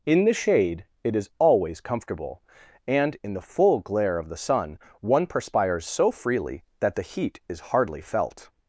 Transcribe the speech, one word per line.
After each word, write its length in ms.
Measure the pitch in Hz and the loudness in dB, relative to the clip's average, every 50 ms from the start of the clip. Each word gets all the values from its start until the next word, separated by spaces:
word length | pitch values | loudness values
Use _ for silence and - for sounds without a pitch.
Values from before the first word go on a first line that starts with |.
| _ | _
In 220 | 151 156 180 202 | 2 2 4 4
the 80 | 220 226 | 4 2
shade 520 | - - 214 196 123 95 85 85 82 - _ _ _ _ | 2 2 2 4 4 4 2 -2 -6 -10 _ _ _ _
it 100 | 120 107 | -2 -2
is 160 | 107 101 - _ _ | -2 -4 -4 _ _
always 420 | 156 165 135 101 87 80 82 - | 4 6 6 4 2 -2 -6 -10
comfortable, 600 | _ - 123 113 - - 101 80 78 67 64 _ _ _ _ - - - _ _ _ | _ -6 -6 -6 -6 -8 -10 -8 -8 -12 -12 _ _ _ _ -20 -20 -20 _ _ _
and 300 | - 131 143 143 151 143 - | -2 0 0 0 0 -4 -8
in 120 | - 104 98 | -10 -8 -8
the 80 | 92 | -8
full 380 | - - - - 190 202 165 110 | -10 -8 0 2 4 4 4 0
glare 380 | - - 101 107 104 98 87 | -2 -2 -2 0 0 0 0
of 120 | 85 80 78 | -2 -4 -6
the 80 | 82 | -12
sun 420 | - - - 135 117 87 76 76 - - - - _ | -10 -4 -2 -2 -2 -2 -6 -10 -18 -20 -20 -20 _
one 240 | - 104 131 151 180 | 0 2 2 2 2
perspires 600 | 170 - 127 - - - 110 98 92 87 85 80 | 0 -4 -6 -6 0 0 2 2 2 0 -2 -4
so 240 | - - - 170 226 | -6 -2 0 0 0
freely 540 | 240 - - 120 123 117 78 67 65 - _ _ _ _ | 0 -2 -4 -2 -2 -2 -4 -6 -10 -12 _ _ _ _
that 160 | - 101 - | -2 -2 -2
the 60 | 104 | -4
heat 400 | 90 - - 190 175 - _ - _ - | -8 -6 -6 -4 -4 -4 _ -10 _ -12
is 100 | 87 - | -12 -12
hardly 400 | - - - 127 127 82 76 71 | -8 -2 0 0 0 -2 -6 -12
felt. 500 | - - - 107 90 - - - - - _ _ _ | -12 -6 -4 -4 -4 -4 -8 -18 -20 -20 _ _ _